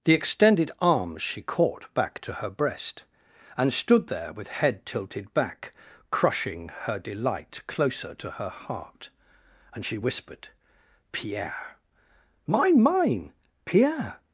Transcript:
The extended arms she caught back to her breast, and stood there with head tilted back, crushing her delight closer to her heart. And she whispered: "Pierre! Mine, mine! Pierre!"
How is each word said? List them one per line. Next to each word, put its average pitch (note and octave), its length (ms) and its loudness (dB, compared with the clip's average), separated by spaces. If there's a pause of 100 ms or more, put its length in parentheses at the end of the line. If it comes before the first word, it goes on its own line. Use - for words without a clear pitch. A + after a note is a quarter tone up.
The D#3+ 100 6
extended E3+ 640 4
arms G2 420 2
she - 220 -8
caught - 500 -2
back - 280 -2
to - 120 -10
her - 160 -6
breast, - 540 -4 (520)
and C3 160 2
stood - 360 4
there E2 260 -6
with G#2 140 -12
head - 380 -2
tilted G2+ 480 -6
back, - 400 -4 (360)
crushing F2 600 0 (160)
her G#2+ 120 -2
delight G#2+ 720 -4
closer - 480 -2
to - 160 -10
her G2 180 -6
heart. - 600 -10 (640)
And G#2+ 120 -10
she A2 140 -6
whispered: - 500 -6 (640)
"Pierre! G2+ 640 -8 (720)
Mine, C4 340 6
mine! B3+ 520 2 (320)
Pierre!" B3 540 2 (140)